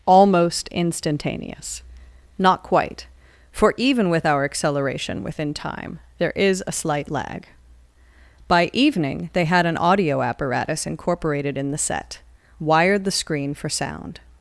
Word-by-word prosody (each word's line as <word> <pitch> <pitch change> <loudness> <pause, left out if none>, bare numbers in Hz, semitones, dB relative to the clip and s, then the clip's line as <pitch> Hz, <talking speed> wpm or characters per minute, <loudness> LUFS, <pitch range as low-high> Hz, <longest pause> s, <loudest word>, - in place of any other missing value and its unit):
Almost 185 -3 +6
instantaneous. 150 - -4 0.6
Not - - +4
quite, - - -1 0.4
for 215 0 +3
even 235 -5 +2
with 165 -1 +1
our 145 -3 +3
acceleration 140 -2 -2
within 155 -2 -6
time, - - -9 0.2
there - - -1
is 195 -1 +2
a - - -6
slight 150 -4 -3
lag." - - -7 1.0
By 175 -1 +4
evening 175 - +1
they 180 -2 +2
had 175 +1 +4
an 165 -1 0
audio 170 -6 +2
apparatus 140 +5 -2
incorporated 155 -5 -3
in 140 0 -4
the 150 - -5
set, - - -3 0.4
wired 170 +5 +3
the 195 - -1
screen 145 -6 -2
for 155 - -8
sound. - - -5
160 Hz, 135 wpm, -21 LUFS, 145-180 Hz, 1.0 s, Almost